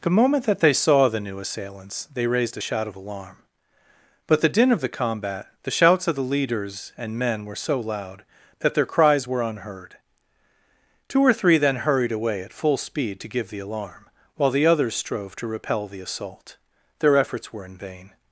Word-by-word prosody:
The 170 - -1
moment 250 +7 +3
that 210 - +1
they 155 -3 +7
saw 135 -1 +5
the 110 -1 -3
new 100 -2 -9
assailants 100 0 -8
they 125 -4 -2
raised 120 0 0
a - - -7
shout 110 0 -3
of 100 - -11
alarm, 95 -1 -11 0.9
but 155 -1 +4
the 160 - +5
din 235 - +4
of 230 - +3
the 130 - -2
combat, 105 -6 -5 0.2
the - - -5
shouts 180 +2 +5
of 165 - +1
the 135 - -2
leaders 120 -8 -3
and 115 0 -7
men 115 -4 -1
were 105 0 -11
so 140 -6 -2
loud, 105 -2 -8 0.4
that - - +1
their - - +3
cries 150 -5 +4
were 125 -1 -2
unheard. 100 -4 -9 1.1
Two 270 0 +3
or 255 -3 +7
three 175 -6 +5
then 140 -3 +2
hurried 130 -3 +1
away 110 -3 -2
at 100 - -14
full 150 -4 0
speed 115 -10 -5
to - - -11
give 115 -3 -4
the 105 - -9
alarm, 100 -1 -9 0.3
while 135 -2 +2
the 145 +4 +4
others 145 -9 +3
strove 100 -2 -5
to 115 - -7
repel 110 -1 -4
the 100 -1 -12
assault. 95 - -9 0.4
Their 145 -2 +5
efforts 140 - 0
were 105 -4 -11
in 95 0 -16
vain. 95 0 -14
115 Hz, 200 wpm, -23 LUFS, 100-145 Hz, 1.1 s, they